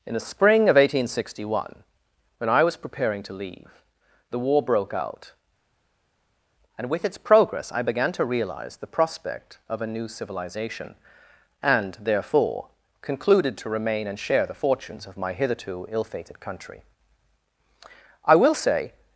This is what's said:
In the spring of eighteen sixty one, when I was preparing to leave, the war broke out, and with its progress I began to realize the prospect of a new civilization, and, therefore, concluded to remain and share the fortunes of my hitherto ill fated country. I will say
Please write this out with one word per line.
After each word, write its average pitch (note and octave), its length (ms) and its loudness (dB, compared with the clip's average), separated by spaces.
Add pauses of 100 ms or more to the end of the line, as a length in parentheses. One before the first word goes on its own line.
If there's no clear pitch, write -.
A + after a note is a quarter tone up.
In A#2+ 80 -6
the - 160 -6
spring G#3+ 360 4
of C#3+ 100 8
eighteen C#3 280 6
sixty - 440 -6
one, - 340 -6 (560)
when A#2 100 -2
I B2+ 140 6
was E3+ 120 2
preparing A#2 480 -4
to G2+ 100 -12
leave, - 500 -14 (480)
the B2 80 -4
war C#3 240 2
broke G#2+ 320 0
out, - 380 -8 (1500)
and B2 100 -6
with E3 160 -4
its F#3 140 -6
progress F#3 520 4
I A#2+ 120 -4
began A#2+ 300 0
to E3 120 -2
realize G2 520 -4
the - 100 -14
prospect - 720 -4 (100)
of A2+ 140 -4
a A2+ 40 -4
new A2+ 220 -6
civilization, F#2+ 840 -10 (680)
and, A2+ 400 2
therefore, G2+ 680 0 (340)
concluded C#3+ 560 2
to - 100 -10
remain A2 380 -2
and G2+ 120 -8
share A#2 280 0
the F2 140 -12
fortunes B2+ 500 -2
of F#2+ 80 -16
my F#2 160 -4
hitherto F#2+ 580 -4
ill A2 140 -2
fated - 360 -12
country. - 420 -12 (1400)
I D#3+ 120 8
will C4 180 6
say E2+ 400 0 (220)